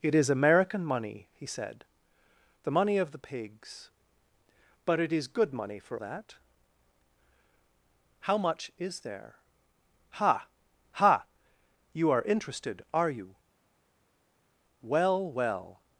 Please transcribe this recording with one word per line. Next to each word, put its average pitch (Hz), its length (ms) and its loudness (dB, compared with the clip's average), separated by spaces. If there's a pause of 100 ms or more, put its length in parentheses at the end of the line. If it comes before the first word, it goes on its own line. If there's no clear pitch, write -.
"It 151 140 2
is 143 140 6
American 165 540 4
money," 110 500 -6
he - 120 -16
said, 110 400 -10 (760)
"the 143 80 -4
money 202 260 2
of 175 140 -2
the 139 80 -16
pigs. 110 720 -14 (960)
But 165 140 2
it 165 120 0
is 151 160 -2
good 190 260 0
money 104 260 -8
for 113 200 -10
that." 113 380 -12 (1900)
"How 202 160 0
much 180 400 -2
is 180 240 -10
there?" 107 340 -12 (760)
"Ha! 180 360 0 (460)
ha! 190 320 6 (680)
You 160 180 2
are 123 120 4
interested, 139 600 -4 (100)
are 165 160 2
you? 95 260 -10 (1500)
Well, 175 500 0
well!" 101 500 -4 (180)